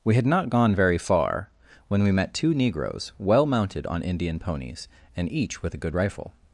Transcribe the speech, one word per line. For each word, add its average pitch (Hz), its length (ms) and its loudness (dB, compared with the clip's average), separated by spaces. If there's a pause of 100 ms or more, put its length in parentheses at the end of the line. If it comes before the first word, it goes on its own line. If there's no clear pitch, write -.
We 110 120 4
had 120 100 2
not 165 240 0
gone 117 260 4
very 92 220 4
far, 82 520 0 (380)
when 101 160 2
we 101 80 4
met 95 220 0
two 160 200 0
negroes, 80 680 -2
well 107 260 4
mounted 107 400 -2
on 85 160 -4
Indian 85 380 -4
ponies, 67 480 -8 (280)
and 87 160 -4
each 127 300 -4
with 87 140 -6
a - 20 -12
good 78 180 -6
rifle. 92 380 -4 (220)